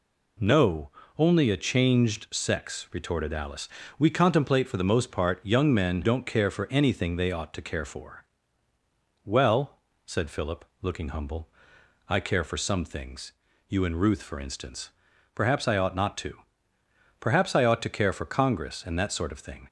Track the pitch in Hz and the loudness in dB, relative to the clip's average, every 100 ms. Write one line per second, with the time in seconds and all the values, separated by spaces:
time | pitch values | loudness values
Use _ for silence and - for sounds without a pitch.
0 | _ _ _ - 101 151 113 80 73 - | _ _ _ -2 4 6 4 2 -8 -18
1 | - - 165 175 127 95 - 127 127 123 | -16 0 4 4 4 0 0 2 4 6
2 | 117 104 - - - 101 - - - 90 | 4 0 -8 -6 -2 -2 -4 -12 -10 -10
3 | - 85 76 78 71 69 - - - - | -4 -4 -2 -4 -6 -10 -14 -16 -18 0
4 | 156 - 180 156 135 135 127 98 92 117 | 2 4 4 4 4 2 2 0 4 2
5 | 120 - 90 92 98 120 151 113 90 90 | 2 0 0 -2 2 4 4 2 2 0
6 | 87 127 - 117 101 - 98 135 143 - | 2 0 0 0 0 -2 -2 2 2 0
7 | 85 87 90 85 80 - - 85 73 - | -2 0 -2 -2 -8 -12 -8 -6 -6 -12
8 | - - _ _ _ _ _ _ _ _ | -14 -20 _ _ _ _ _ _ _ _
9 | _ _ - 113 131 117 143 _ _ _ | _ _ 0 4 4 2 0 _ _ _
10 | - - 80 - 80 82 - _ 92 85 | -8 -6 -4 -6 -6 -8 -12 _ -8 -6
11 | 78 78 71 80 80 _ _ - _ _ | -6 -6 -6 -8 -10 _ _ -20 _ _
12 | - 98 - 95 82 76 - 95 82 73 | -4 -2 0 -2 -2 -6 -2 -2 -4 -8
13 | 65 65 - _ _ _ _ 98 92 82 | -12 -14 -18 _ _ _ _ -2 0 2
14 | 104 98 - 71 67 - 67 - - _ | 2 0 -4 -10 -10 -12 -12 -14 -16 _
15 | _ _ _ - 113 139 - 101 92 90 | _ _ _ -2 0 0 0 0 0 0
16 | 101 - - - _ _ _ _ _ _ | -4 -4 -12 -14 _ _ _ _ _ _
17 | _ _ 110 151 185 160 120 113 110 - | _ _ 0 2 2 2 4 2 -2 0
18 | 101 - 82 - 135 95 69 - 92 85 | 0 0 -4 0 0 0 -6 -10 -6 -2
19 | 104 - 82 67 - 69 65 | -2 -4 -6 -8 -14 -16 -16